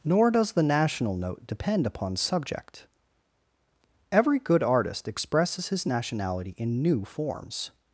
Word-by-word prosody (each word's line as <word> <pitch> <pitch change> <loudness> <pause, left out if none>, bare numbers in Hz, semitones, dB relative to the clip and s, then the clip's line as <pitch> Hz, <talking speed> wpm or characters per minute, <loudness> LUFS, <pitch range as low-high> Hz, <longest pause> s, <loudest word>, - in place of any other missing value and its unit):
Nor 205 +9 +5
does 225 -2 +2
the 170 - +3
national 145 -8 +2
note 90 +6 -7
depend 200 - -1
upon 95 -2 -4
subject. 155 - -3 1.2
Every 290 -2 +5
good 170 -7 +3
artist 120 -3 +1
expresses 170 - 0
his 195 -1 -2
nationality 95 - -3
in 120 +2 -2
new 155 - +2
forms. 140 +5 -6
145 Hz, 130 wpm, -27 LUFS, 110-180 Hz, 1.2 s, Nor